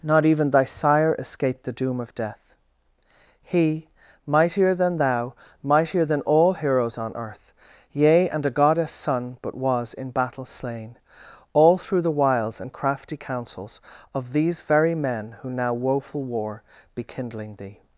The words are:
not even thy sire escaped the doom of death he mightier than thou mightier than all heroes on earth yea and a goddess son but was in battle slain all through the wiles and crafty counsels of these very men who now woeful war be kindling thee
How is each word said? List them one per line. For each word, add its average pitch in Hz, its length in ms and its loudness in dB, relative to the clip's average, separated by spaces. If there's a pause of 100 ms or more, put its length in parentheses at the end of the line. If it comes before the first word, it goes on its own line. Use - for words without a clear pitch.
not 156 220 4
even 151 240 4
thy 135 160 6
sire 156 540 2
escaped - 440 -4
the 123 100 -8
doom 131 260 -4
of 117 160 -12
death - 240 -8 (1040)
he 160 440 0 (380)
mightier 170 480 2
than 180 240 0
thou 127 380 0 (260)
mightier 160 440 2
than 147 160 0
all 165 320 4
heroes 127 440 -2
on 113 180 -6
earth 113 380 -12 (400)
yea 156 380 4
and 151 160 -4
a 135 60 0
goddess 151 420 2
son 123 480 -4
but - 140 -8
was 127 380 -2
in 131 180 -10
battle 127 340 -4
slain 117 520 -10 (560)
all 165 240 6
through 180 260 -2
the 160 140 0
wiles 123 440 0
and 135 100 -10
crafty 139 460 -4
counsels 120 640 -10 (340)
of 127 160 -6
these 160 300 0
very 160 340 2
men 117 460 -4
who 131 100 -8
now 123 220 -2
woeful 135 500 -2
war 107 400 -6 (320)
be 120 80 -6
kindling 110 540 -10
thee 101 240 -16 (180)